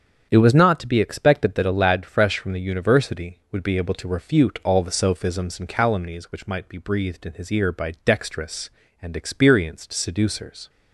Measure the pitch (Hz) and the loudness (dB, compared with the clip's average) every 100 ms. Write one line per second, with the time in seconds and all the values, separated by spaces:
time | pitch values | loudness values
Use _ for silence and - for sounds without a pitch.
0 | _ _ _ 113 117 143 180 165 123 120 | _ _ _ 4 6 6 4 2 -2 -2
1 | 98 - 143 147 101 101 95 92 92 92 | -2 2 2 4 0 0 -2 2 2 2
2 | 92 - 104 - 98 92 92 92 98 135 | -2 0 0 0 -6 -6 -4 -4 2 2
3 | - - 87 90 _ 101 98 92 90 95 | 2 -8 -10 -14 _ -6 -2 -2 -2 -6
4 | 90 90 - 156 117 - - 95 87 - | -4 -8 0 2 2 0 2 2 0 0
5 | 95 90 92 90 90 - 90 - 117 101 | 0 0 -2 -4 -6 -8 -6 0 0 0
6 | 85 85 - - - 92 - 92 90 101 | -6 -12 -14 -14 -8 -10 -10 -14 -4 -2
7 | 95 87 87 - 87 107 95 85 82 82 | -2 -6 -12 -12 -4 -2 -2 -2 -8 -4
8 | - 107 - - 78 - - _ _ _ | 0 0 -2 -10 -10 -12 -14 _ _ _
9 | 87 80 - - 139 120 80 69 - - | -10 -10 -12 2 4 4 2 -10 -12 -8
10 | - 90 107 - - - - _ _ | -6 -2 -2 -2 -14 -18 -20 _ _